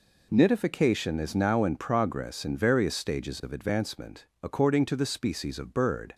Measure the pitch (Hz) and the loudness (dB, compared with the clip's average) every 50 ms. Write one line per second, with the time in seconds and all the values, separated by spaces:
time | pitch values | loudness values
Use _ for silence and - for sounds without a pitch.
0 | _ _ _ _ _ _ 110 110 156 202 240 220 - 170 - - 165 127 104 - | _ _ _ _ _ _ 6 6 6 6 6 2 0 -4 0 2 2 4 4 2
1 | - 90 80 78 78 78 - 98 98 101 110 117 107 90 76 - - - 120 117 | 0 -2 -2 -2 -4 -2 0 2 2 4 4 2 2 0 0 -2 -2 0 2 2
2 | 113 87 69 69 62 60 - - - 82 71 69 107 113 131 131 104 80 - - | 2 0 -2 -6 -8 -8 -10 -8 -4 -4 -2 0 2 2 4 4 2 0 -2 -4
3 | - - 76 69 64 71 67 - - 62 67 65 - 104 104 107 104 - - - | -4 -4 -4 -4 -4 -6 -8 -8 -8 -8 -10 -6 -4 -2 0 0 -2 -4 -8 -12
4 | 57 55 - - - _ _ _ - - - - 139 143 143 147 139 - 147 127 | -14 -14 -14 -18 -20 _ _ _ -10 -8 0 2 2 4 4 2 2 2 0 -2
5 | 139 - - - - 107 80 - - 73 65 71 67 62 - 127 127 117 76 57 | -2 -4 -2 -2 -2 -2 -2 -2 -6 -6 -6 -8 -10 -6 -2 0 0 0 0 -4
6 | 55 52 - | -8 -12 -16